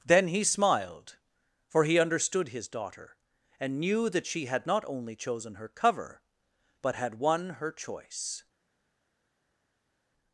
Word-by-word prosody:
Then 180 +2 +8
he 195 +5 0
smiled, 200 - +2 0.5
for 160 -1 +5
he 165 +3 +5
understood 165 +1 +2
his 120 -5 -8
daughter, - - -10 0.4
and 135 +1 -3
knew 215 +7 +1
that 175 -5 -1
she 165 -4 -3
had 125 0 -2
not 205 +6 +1
only 120 -4 -7
chosen 115 -1 -6
her 110 +3 -12
cover, 235 - 0 0.6
but - - -1
had 115 -2 -5
won 165 +6 +1
her 155 -1 -6
choice. - - -7
160 Hz, 135 wpm, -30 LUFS, 125-185 Hz, 0.6 s, Then